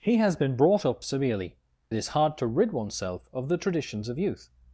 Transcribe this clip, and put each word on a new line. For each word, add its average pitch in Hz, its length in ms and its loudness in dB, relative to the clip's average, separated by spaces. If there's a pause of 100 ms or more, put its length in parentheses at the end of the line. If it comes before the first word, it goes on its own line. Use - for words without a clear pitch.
'He 233 140 4
has 208 180 4
been 135 200 0
brought 170 280 4
up 123 220 -2
severely, 117 540 -2 (300)
it 110 80 -2
is - 180 -6
hard 151 220 2
to 127 100 -2
rid 175 240 0
oneself 98 600 -6
of 131 160 -6
the 175 80 2
traditions 160 520 -4
of 123 80 -6
youth. 180 320 -4 (240)